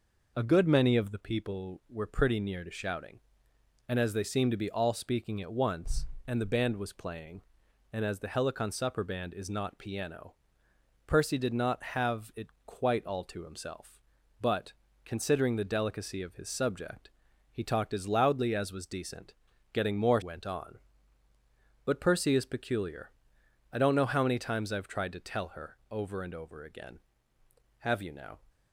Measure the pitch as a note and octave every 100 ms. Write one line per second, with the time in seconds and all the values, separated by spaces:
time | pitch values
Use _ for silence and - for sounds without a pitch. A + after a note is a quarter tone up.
0 | _ _ _ B2 A2+ F3 E3+ C#3+ B2+ A#2+
1 | G2+ G#2 - A2 - F#2+ F#2+ F#2 _ A#2
2 | G#2 - C3+ A2+ G2 F2+ E2+ - G2 E2+
3 | C#2+ - _ _ _ _ _ _ - B2
4 | A#2 G#2 G2+ C3 B2+ A2 G#2 - A#2 A#2
5 | - A#2+ - G#2 F2 A2+ B2+ E2+ - -
6 | - - - A#2+ G#2 A#2 B2 G#2 G2 -
7 | F2+ E2+ D#2+ F#2 _ _ _ _ _ A2
8 | G#2+ G2+ G#2 B2+ C3+ - G#2+ - B2+ -
9 | F#2 F#2 F2+ F2 G2 G#2 G2+ _ G2+ G2
10 | F2+ - - _ _ _ _ _ _ _
11 | - D#3 D3+ C#3+ B2 A#2+ B2 B2 - B2+
12 | A#2+ A2+ A2 - A2 _ - - B2+ A#2+
13 | - F#2+ - F2 E2 D#2 E2 E2 - -
14 | _ _ _ _ B2 G2 - - _ _
15 | - A2+ - C#3+ B2+ A2+ G2 G#2+ G#2+ A2
16 | - F#2+ F2 - - - B2+ F#2+ E2 -
17 | - _ _ _ _ - A#2 A2 G#2 G#2
18 | F#2+ G#2+ C3+ C#3 A#2+ G#2+ G2+ F#2+ F2+ F#2+
19 | F2 E2 - _ _ _ _ A#2 G#2+ G2+
20 | A2+ A#2 F2+ E2 F#2+ F2+ - - _ _
21 | _ _ _ _ _ _ _ _ - C#3
22 | F3+ F3+ D3 C3+ - B2 - A#2 F2+ C#2+
23 | - _ _ _ _ _ _ A#2+ C#3 C#3
24 | C3 C#3 C3 B2 - A2 G#2 G2+ F#2+ -
25 | F#2 F2+ - A2 F#2 - D2+ - _ G#2+
26 | G2 G2 F2+ E2+ D#2+ E2 D#2+ - - -
27 | _ _ _ _ _ _ _ _ A#2 A2+
28 | F#2 C#2+ A1 G#1 - _ _